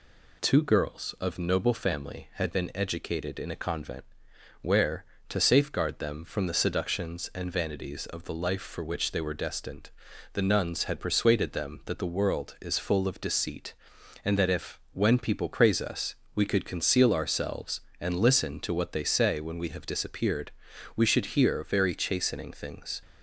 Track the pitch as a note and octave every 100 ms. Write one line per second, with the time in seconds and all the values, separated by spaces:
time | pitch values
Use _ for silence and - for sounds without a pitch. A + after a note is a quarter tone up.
0 | - - - - - C#3 D3+ G#2 E2 -
1 | - - F#2 F2+ F2 F#2 A#2 A#2 F#2+ D2+
2 | C#2+ - - - F#2 F#2 F2 - G2 E2+
3 | - E2+ D2 C#2 D2+ E2 - E2 D2+ B1+
4 | - - - - - - E2 G#2 D#2+ D#2
5 | - - - G2 - C3 C#3 - D#2+ D2+
6 | D2+ D2 D#2+ - F2+ E2 G2 E2+ - -
7 | E2+ E2+ - F#2 F#2 F2+ D#2+ D2 C#2+ C#2+
8 | - E2 - E2 F2+ F#2+ - - D#2+ E2+
9 | - E2+ D2+ D2 D#2+ - - D2 - -
10 | - - - - F#2+ G#2 F2 E2+ - E2
11 | F2+ - A#2 A#2 E2+ - D2 D2+ - F2+
12 | F2+ F2 G2+ D#2+ C#2+ - F2 - - G2+
13 | F#2+ F2+ F2+ - - D2 - - - -
14 | - - G2+ G2+ F#2 F2+ - - - -
15 | G#2+ B2 - G2+ - - A2+ - - -
16 | - - - - G2+ G2 - F2 - B2+
17 | B2+ E2+ D#2 - - - - - - -
18 | F2+ F2+ A#2 C3 D2 D2 - E2+ F2 D#2
19 | D2 - A2+ D#2 D#2 E2 E2+ E2 - -
20 | - - A2+ D2+ D2 - - - - -
21 | A2+ B2 - D3 A#2 C#2+ D#2 G2+ F#2+ F2
22 | - F#2 - C#2+ C#2+ D2+ C#2+ - - -
23 | - -